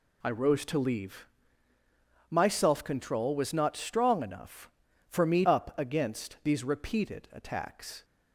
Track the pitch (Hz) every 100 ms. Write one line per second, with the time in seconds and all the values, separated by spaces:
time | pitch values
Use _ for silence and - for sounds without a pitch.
0 | _ _ 127 113 139 143 - 156 131 117
1 | 95 - - _ _ _ _ _ _ _
2 | _ _ _ 165 196 - 180 143 - 135
3 | - 123 120 143 135 160 151 - - 220
4 | 247 208 107 - - - - _ _ _
5 | _ - 160 175 180 139 - - 131 151
6 | 120 110 - - 151 147 123 147 - 220
7 | 196 - - - - 90 - - - -
8 | _ _ _